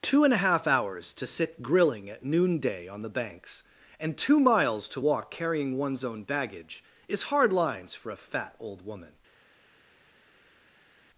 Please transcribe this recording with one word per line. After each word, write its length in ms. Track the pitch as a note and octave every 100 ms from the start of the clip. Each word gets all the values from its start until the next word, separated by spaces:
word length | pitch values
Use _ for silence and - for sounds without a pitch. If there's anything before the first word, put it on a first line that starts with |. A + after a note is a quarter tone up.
Two 220 | - C#4
and 100 | D4
a 40 | G#3+
half 280 | F#3 E3+
hours 480 | D3+ C3 G#2 F#2 -
to 140 | - B2
sit 360 | - D#3+ -
grilling 480 | A#2+ F3+ E3 A2 G2
at 140 | G#2+
noonday 640 | C3+ D#3+ F3+ E3 A#2+ F#2+ F2
on 140 | G#2
the 80 | A2
banks, 540 | B2 A2 E2+ - - - _ - -
and 180 | D#3 D#3
two 220 | - D4
miles 480 | B3+ G#3+ C3+ G#2+ G2+
to 120 | C#3+
walk 320 | C#3+ B2+ -
carrying 460 | - E3 D#3+ C#3 C3
one's 280 | C#3 C3
own 180 | B2 A2
baggage 600 | G#2 C#3+ B2 F#2 E2 - _ _ -
is 140 | -
hard 280 | - C#4+ A#3+
lines 440 | F#3 D#3+ G2+ F#2
for 160 | - A#2
a 60 | G2
fat 380 | - C3 G#2+ -
old 260 | A2+ G2
woman. 320 | F#2+ G2+ D#2 _ _ _ _ _ _ _ _ _ _ _ _ _ _ _ _ _ _ _ _